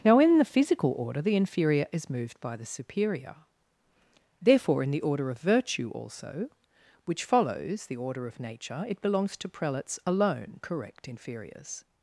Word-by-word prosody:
Now 225 +3 +9
in 325 +2 +9
the 290 - +6
physical 270 - +2
order 120 +4 -4
the 210 +5 +2
inferior 165 -7 +2
is 165 -2 -6
moved 120 -4 -6
by 120 -2 -7
the 115 0 -13
superior. 150 - -4 1.1
Therefore 240 - +5
in 135 - -1
the 150 - -1
order 145 -3 -1
of 125 -2 -7
virtue 235 - +1
also, - - -9 0.6
which 170 -2 -3
follows 220 -4 0
the 130 - -8
order 130 0 -6
of 115 - -13
nature, 120 - -8
it 200 -1 -6
belongs 200 -1 0
to 200 - -8
prelates 145 -6 -5
alone 195 +1 0
correct 165 -8 -9
inferiors. 115 -3 -12
165 Hz, 160 wpm, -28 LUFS, 130-205 Hz, 1.1 s, Now